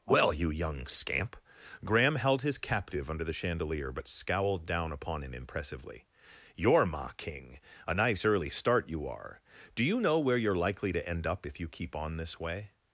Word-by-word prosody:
Well, - - +6
you 80 +2 -1
young 75 -3 -4
scamp!" - - +2 0.5
Graham 120 +9 +6
held 135 0 +3
his 145 -1 +1
captive 95 - -3
under 80 +1 -4
the 80 0 -4
chandelier 80 -5 -3
but - - -8
scowled 95 -2 +1
down 85 -1 -2
upon 75 +1 -6
him 65 -2 -11
impressively." 60 0 -9 0.5
You're - - +6
ma - - -5
king 65 -2 -10 0.3
a 80 - +1
nice 105 0 +3
early 105 -3 +3
start, - - +3
you 80 -2 -5
are. - - -11 0.3
Do 115 - +1
you 205 - +3
know 160 -8 +4
where 130 -5 +3
you're 105 -5 +2
likely 95 +2 0
to 90 - -2
end 85 -1 -4
up, 90 +3 -3
if 75 0 -10
you 85 -2 -6
keep 85 0 -9
on 80 +1 -5
this 80 0 -4
way? 90 +5 -6
85 Hz, 190 wpm, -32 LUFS, 80-105 Hz, 0.5 s, Well